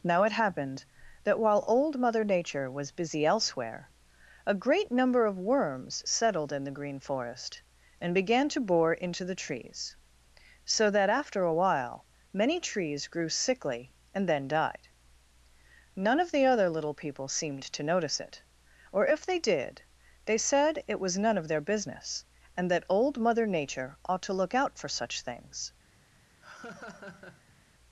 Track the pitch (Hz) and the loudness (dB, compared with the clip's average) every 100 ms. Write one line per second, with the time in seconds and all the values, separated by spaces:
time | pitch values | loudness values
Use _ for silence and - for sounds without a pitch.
0 | 175 170 214 214 214 156 139 135 - - | 2 4 4 2 0 0 -6 -8 -14 -20
1 | - - 208 202 220 208 - 233 311 269 | -20 -6 0 2 4 4 4 4 4 2
2 | 247 226 214 185 170 143 131 135 139 - | 0 2 2 0 0 -4 -4 -6 -8 -6
3 | 165 156 151 214 - - 113 120 - _ | -4 2 2 2 0 -4 -8 -8 -16 _
4 | _ _ - - - 202 233 349 415 247 | _ _ -20 -8 -2 0 2 2 2 0
5 | 254 247 220 190 190 269 175 131 - - | 2 4 2 0 0 2 0 -4 -8 -10
6 | - - 226 180 147 143 139 135 143 139 | -4 0 0 0 -4 -4 -6 -8 -10 -10
7 | - 135 120 113 - - _ _ _ _ | -6 -4 -4 -10 -14 -14 _ _ _ _
8 | 175 180 185 240 294 302 214 170 165 165 | 0 0 2 2 2 -2 2 4 4 2
9 | 180 170 180 190 - 135 - - - - | -4 -6 -6 -6 -6 -8 -10 -12 -12 -14
10 | _ _ _ - - - - - 208 202 | _ _ _ -20 -20 -18 -4 2 4 4
11 | 196 247 294 208 175 160 190 151 120 110 | 4 2 0 0 2 4 4 2 -2 -8
12 | _ _ _ 190 240 349 - 214 160 143 | _ _ _ 0 0 0 -4 -4 -4 -4
13 | - 170 160 - - 254 147 120 135 _ | -6 -4 -2 -2 -2 -2 -2 -6 -10 _
14 | _ 196 185 147 135 156 147 - - _ | _ -2 2 2 2 0 0 -4 -18 _
15 | _ _ _ _ _ _ _ - _ - | _ _ _ _ _ _ _ -20 _ -2
16 | 202 277 349 294 262 240 180 160 151 147 | 2 2 2 4 6 6 4 2 -4 -4
17 | 151 135 135 - 160 139 - - 147 180 | -8 -8 -6 -4 -4 -6 -10 -6 0 0
18 | 147 - - - _ _ _ - - 190 | 0 -4 -8 -18 _ _ _ -20 -4 0
19 | 208 311 - 359 233 160 117 - - _ | 2 2 0 -2 2 0 -2 -12 -20 _
20 | - - - 220 - 277 294 311 - 214 | -20 -10 -2 0 2 4 2 0 -4 -2
21 | 185 185 220 202 156 156 151 208 196 - | -2 0 2 0 0 -2 0 -4 -4 -10
22 | - - - _ - - 180 175 - 190 | -10 -12 -12 _ -10 -4 0 0 2 2
23 | 269 269 226 233 220 170 139 - 131 - | 2 2 2 2 2 0 -2 -6 -8 -10
24 | - 190 - 190 185 247 277 - 143 - | -4 -4 -2 -2 0 0 -2 -4 -8 -6
25 | 120 - - 120 - - - _ _ _ | -6 -6 -8 -12 -14 -14 -14 _ _ _
26 | _ _ _ _ - - 233 190 233 - | _ _ _ _ -20 -18 -16 -14 -16 -16
27 | 196 - 180 - _ _ _ _ _ | -18 -18 -20 -20 _ _ _ _ _